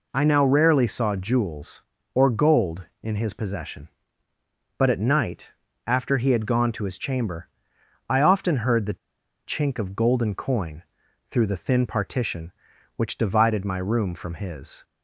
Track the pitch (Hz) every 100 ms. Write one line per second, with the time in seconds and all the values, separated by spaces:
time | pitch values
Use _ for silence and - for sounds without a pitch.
0 | _ 127 147 147 139 143 165 147 120 -
1 | 110 98 92 127 95 76 71 - _ _
2 | _ 123 135 110 147 143 92 85 - _
3 | 110 107 113 - 104 92 73 - 73 _
4 | _ _ _ _ _ _ _ _ 131 98
5 | 113 147 101 87 - _ _ _ - 127
6 | - 135 131 120 107 120 120 - 101 -
7 | - 131 113 85 - _ _ _ _ _
8 | - 135 156 190 185 135 113 117 104 -
9 | _ _ _ _ - - 143 127 95 98
10 | 117 123 113 95 - 120 82 76 _ _
11 | _ _ _ 127 107 98 - 127 123 107
12 | 101 131 117 85 82 _ _ _ _ -
13 | 113 - 104 107 113 107 98 92 92 117
14 | 98 85 87 80 98 73 67 - _ _